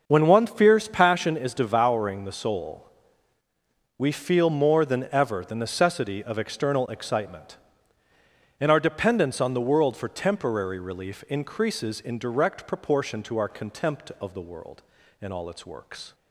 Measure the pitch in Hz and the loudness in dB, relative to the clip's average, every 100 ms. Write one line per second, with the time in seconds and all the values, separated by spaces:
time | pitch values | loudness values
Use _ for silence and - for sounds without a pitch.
0 | _ 151 156 202 233 - 208 220 - - | _ 4 8 6 6 6 6 6 2 4
1 | 180 175 170 160 127 - 117 117 120 117 | 4 4 -2 -2 -4 -2 2 4 4 2
2 | 104 98 98 - 113 98 78 - - _ | -2 -6 -10 -6 -4 -4 -6 -12 -20 _
3 | _ _ _ _ _ _ _ _ _ _ | _ _ _ _ _ _ _ _ _ _
4 | 139 147 - 175 165 147 147 160 147 127 | -2 -2 0 2 4 4 4 4 2 -2
5 | 131 139 131 101 90 113 113 - 175 - | 0 0 0 -2 -6 -6 -6 0 0 0
6 | 107 98 110 110 107 - 143 139 123 113 | -6 -6 -6 -6 -6 -4 -2 0 -2 -8
7 | - 110 101 82 - - _ _ _ _ | -4 -4 -4 -16 -20 -20 _ _ _ _
8 | _ _ _ _ _ _ 147 156 156 156 | _ _ _ _ _ _ 4 4 2 0
9 | 214 233 143 - 131 127 120 151 143 - | 0 2 0 0 -2 0 2 2 2 -2
10 | 117 - 190 202 131 107 95 92 90 90 | -10 -2 -2 0 -2 -2 -4 -6 -8 -8
11 | 92 98 - 143 143 - 220 - 113 107 | -10 -12 -6 -6 -6 -2 -2 -2 -6 -6
12 | 127 120 123 120 180 - - - - 143 | -8 -6 -4 0 0 -2 -10 -8 0 -2
13 | 135 110 - 110 101 - 107 - 165 143 | -2 -10 -6 -4 -4 -6 -12 -4 -6 -6
14 | - - 101 92 85 85 - - _ _ | -14 -12 -10 -10 -12 -14 -16 -20 _ _
15 | _ _ 101 90 85 85 - 73 - - | _ _ -10 -8 -8 -12 -14 -16 -16 -18
16 | - _ _ | -18 _ _